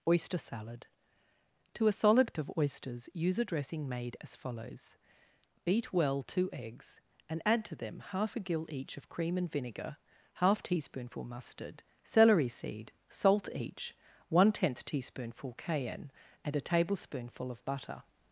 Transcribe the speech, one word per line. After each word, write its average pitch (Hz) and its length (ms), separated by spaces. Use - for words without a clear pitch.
Oyster 170 320
Salad 113 480
To 220 100
a 214 60
solid 226 460
of 143 220
oysters 131 560
use 175 240
a 240 60
dressing 151 440
made 123 320
as - 160
follows: 120 640
Beat 202 300
well 139 260
two 185 320
eggs 117 480
and 160 200
add 220 180
to - 100
them 113 260
half 202 360
a 220 40
gill 165 280
each 139 300
of - 100
cream 170 300
and 180 120
vinegar, 123 460
half 196 280
teaspoonful 131 640
mustard, 120 580
celery 214 460
seed, 107 440
salt 202 460
each, - 420
one 196 240
tenth - 320
teaspoonful 123 680
cayenne, 139 580
and 143 100
a 139 60
tablespoonful 147 880
of - 140
butter. 135 380